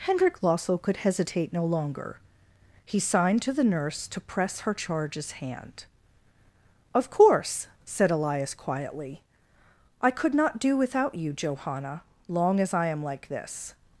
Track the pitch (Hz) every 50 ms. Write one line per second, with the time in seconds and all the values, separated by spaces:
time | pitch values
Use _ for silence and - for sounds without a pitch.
0 | - - 381 359 370 359 - - - 175 165 170 - - 185 175 - 202 190 -
1 | - 202 180 - 170 - - 180 160 - - 175 170 165 170 165 151 147 135 -
2 | - - - - - _ _ _ _ _ _ _ _ _ _ - _ - - 202
3 | - - - 190 175 180 202 233 - 269 269 302 269 220 180 160 143 151 - -
4 | - - - 190 - - - 202 185 185 - - - 220 202 - - - 165 156
5 | 151 151 - 156 147 - - - 143 131 120 - - - - - - _ _ _
6 | _ _ _ _ _ _ _ _ _ _ _ _ _ _ _ _ _ _ - 247
7 | 254 - - - 415 427 262 - - - - - - - - _ _ - - -
8 | 202 175 170 156 151 147 143 143 139 - - - - - 131 139 143 - - 147
9 | 147 135 139 - _ _ _ _ _ _ _ _ _ _ _ _ _ _ _ _
10 | - 254 254 - - 320 277 285 311 - - 226 - 269 277 269 262 254 - 262
11 | 269 - - 175 160 151 147 - - 151 139 - - 160 135 135 139 139 143 165
12 | _ _ _ _ _ - 175 175 170 180 190 196 190 190 - 175 170 165 156 151
13 | 147 143 139 131 - - 143 113 - - - - - - - _ _ _ _ _